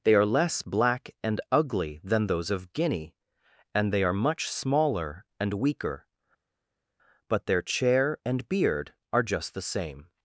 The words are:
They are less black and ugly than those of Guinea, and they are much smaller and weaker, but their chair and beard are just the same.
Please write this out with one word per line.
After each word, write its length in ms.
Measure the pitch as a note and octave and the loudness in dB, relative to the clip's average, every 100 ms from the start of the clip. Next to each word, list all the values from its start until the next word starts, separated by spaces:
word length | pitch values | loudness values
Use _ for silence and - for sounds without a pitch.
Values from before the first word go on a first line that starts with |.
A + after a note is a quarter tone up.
They 120 | A2+ | 6
are 100 | G#2+ | 6
less 380 | G#2 B2+ E3+ - | 6 2 0 -2
black 480 | - G2+ B2 B2 - _ | -4 0 2 0 -6 _
and 160 | A2 G#2+ - | -4 -4 2
ugly 480 | C3+ D3+ G#2+ D#2+ D2+ | 0 2 -2 -2 -6
than 220 | F#2+ A2 | 0 2
those 240 | G#2 E2+ E2+ | 2 0 0
of 240 | F#2+ F#2 | -4 -4
Guinea, 420 | - E3 F2+ D#2 _ _ _ _ _ _ | -4 -2 -2 -6 _ _ _ _ _ _
and 180 | G#2 G#2 | -2 0
they 100 | G2+ | 2
are 240 | F#2 G2 B2+ | 2 0 -2
much 220 | D#3+ - | -2 -8
smaller 760 | - C3+ C#3+ D#3 G2 D#2+ E2+ _ _ | -6 -2 0 0 -2 -6 -10 _ _
and 140 | G#2 | -4
weaker, 540 | G2 C#3 C#3+ E2 C#2 _ _ _ _ _ _ _ _ _ _ _ _ _ | 0 -2 -2 -6 -6 _ _ _ _ _ _ _ _ _ _ _ _ _
but 180 | G#2+ - | -2 2
their 160 | F#2 | 0
chair 560 | - - B2 B2+ C#3 - B2 | 0 0 2 2 0 -2 -4
and 220 | B2+ A2+ | -4 -2
beard 460 | G3 C3+ D2+ D2 _ _ | 0 2 0 -6 _ _
are 100 | A#2+ | -2
just 320 | A2+ F2+ - | 0 -4 -4
the 80 | G2 | -8
same. 460 | - G#2 E2 C#2 D2 _ | -6 -4 -6 -10 -20 _